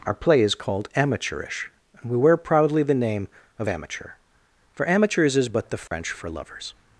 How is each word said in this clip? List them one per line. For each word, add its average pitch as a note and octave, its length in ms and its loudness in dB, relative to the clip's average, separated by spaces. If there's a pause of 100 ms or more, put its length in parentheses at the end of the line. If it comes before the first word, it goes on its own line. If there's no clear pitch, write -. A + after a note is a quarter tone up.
Our G#2 100 -2
play D3+ 260 4
is G#2 140 2
called - 400 -6
amateurish; - 720 -4 (300)
and A#2 100 -10
we B2 60 0
wear D#3 220 6
proudly D#3 440 2
the C#3+ 120 2
name G#2+ 340 0 (300)
of G#2+ 120 -4
amateur, D#2+ 440 -8 (640)
for C#3+ 120 -2
amateurs F3 480 2
is B2+ 120 2
but A2+ 240 -4
the - 80 -6
French - 320 -8
for - 180 -10
Lovers. - 460 -12 (260)